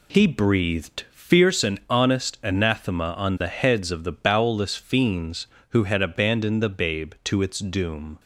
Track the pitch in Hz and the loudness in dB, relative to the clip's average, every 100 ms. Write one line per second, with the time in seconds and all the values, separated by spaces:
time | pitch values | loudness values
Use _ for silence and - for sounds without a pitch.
0 | _ 196 208 120 101 98 85 82 - - | _ 4 4 4 2 2 0 -4 -6 -14
1 | - - - 175 180 185 107 98 - 123 | -16 -20 4 6 6 2 -2 -4 -2 2
2 | 127 131 - - 107 95 110 - - 87 | 2 0 -4 -6 -2 2 2 0 -4 -4
3 | 82 85 98 92 85 - 131 117 87 85 | -4 -4 -4 -2 -4 0 0 0 -2 -6
4 | 85 78 104 107 117 110 98 - - 127 | -6 -2 2 2 2 0 -4 -6 -2 0
5 | 123 90 82 85 - - _ 117 98 101 | 0 -2 -6 -10 -14 -20 _ 0 2 0
6 | 92 80 104 113 107 110 110 95 85 78 | -2 0 0 0 0 0 -2 -2 -2 -2
7 | 78 - - 101 95 - 101 95 85 76 | -8 -10 -4 -2 -2 -4 -6 -4 -4 -6
8 | 78 76 | -12 -14